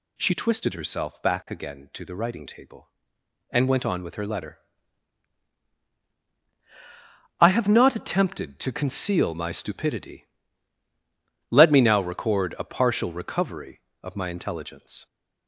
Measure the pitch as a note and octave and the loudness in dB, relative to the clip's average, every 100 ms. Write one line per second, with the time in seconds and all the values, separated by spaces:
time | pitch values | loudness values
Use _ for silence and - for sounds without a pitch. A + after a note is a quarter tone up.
0 | _ _ - F3 - A3 A2+ F2 D#2 F2 | _ _ -2 0 0 0 -2 -4 -6 -4
1 | D2+ - G2 F2+ - E2+ D#2 C#2 C#2+ - | -6 -2 -2 -2 -6 -10 -10 -12 -16 -14
2 | E2+ F#2 A#2 D#2+ D2 - C#2 C#2 _ _ | -10 -6 -6 -8 -14 -16 -20 -20 _ _
3 | _ _ _ _ _ B2+ C3 C3 A#2 F2+ | _ _ _ _ _ 0 2 0 0 -4
4 | F2 - G#2 G#2 D#2 - _ _ _ _ | -6 -8 -6 -6 -8 -16 _ _ _ _
5 | _ _ _ _ _ _ _ _ _ _ | _ _ _ _ _ _ _ _ _ _
6 | _ _ _ _ _ _ _ - - - | _ _ _ _ _ _ _ -20 -20 -20
7 | - - _ _ F3 F#3+ G3+ A3 C4 A3 | -20 -20 _ _ 6 6 4 6 6 2
8 | - F#3 F#3+ - D#2 - C3 - C#3 - | -2 0 0 -2 -8 -6 -6 -2 -2 -2
9 | - F#3+ F#2 E2 E2+ E2+ - - D#3 A#2 | 0 2 2 0 -4 -4 -6 -4 -4 -4
10 | C#2+ C#2+ _ _ _ _ _ _ _ _ | -10 -18 _ _ _ _ _ _ _ _
11 | _ _ _ _ _ B2 D#3+ C#3+ A2+ G#2+ | _ _ _ _ _ 8 8 8 6 4
12 | F2+ F2+ A2+ G2+ F#2 - G2+ - B2+ - | 2 -4 0 0 0 -4 -10 0 0 0
13 | G2 E2+ - - D#3 E2 C#2 C2 _ _ | -4 -6 -6 -4 -4 -6 -12 -18 _ _
14 | G#2+ G2+ F2+ F2 - E2+ D2+ C#2+ - - | -10 -6 -6 -6 -6 -8 -10 -16 -8 -8
15 | - _ _ _ | -8 _ _ _